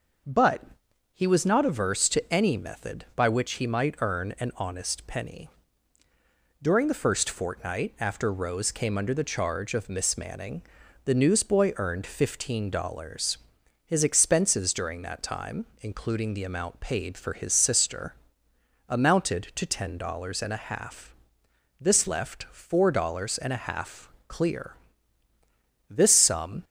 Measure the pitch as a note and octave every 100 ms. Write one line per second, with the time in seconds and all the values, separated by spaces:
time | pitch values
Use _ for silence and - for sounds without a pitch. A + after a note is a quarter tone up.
0 | _ _ - C3+ A#3+ - - - _ _
1 | _ _ F#3 F3+ F#3 A3+ D4 A#2+ F#2+ G2
2 | - - - F#3 G#3+ G#2+ F2+ - - -
3 | - - A#2 A#2 B2 - B2 A#2 D3 -
4 | G#2+ F2 G2 - B2 - F#2 F2+ - -
5 | - B2+ A#2 - D#3+ _ _ _ _ _
6 | _ _ _ _ _ _ D3 G#3 D4 D4
7 | B2 G2 - - F2+ - F2+ F#2 G#2 -
8 | G#2+ - A2+ F#2+ F2 F2+ G#2+ - A2+ G2+
9 | G2+ C#3 D3+ - F2 E2+ G#2 A#2 - F#2
10 | - - E2+ F2 G2 D#3 - - - -
11 | - B2+ C#3+ A3 - G3 G3 - F#2+ F2
12 | - - C#3+ - - A2+ G#2 F2+ E2+ E2
13 | D#2+ - - - - _ _ _ _ D#3+
14 | D3+ - - E3 G3 G#2+ F#2 - E2+ E2+
15 | F2 - - F#2 - C3+ A#3 _ A2 -
16 | - A2+ A2 G2+ F#2 F2+ F2 - - A2+
17 | F2 - - - - - - A#2+ - -
18 | E3 - _ _ _ _ _ _ _ B2
19 | C#3 F#3+ - F2+ - - F3+ - F2+ F2
20 | E2+ E2+ F2+ G2 G#2+ G#2+ - - A2+ -
21 | - - _ _ _ _ _ _ D3+ G#3
22 | - D#2+ - - - - - E3+ F#3+ A2+
23 | E2 E2+ G#2 - C3 B2+ - E2 - -
24 | - - _ - E3 - - - _ _
25 | _ _ _ _ _ _ _ _ _ G#2+
26 | G#3 - - E2 E2+ C3 -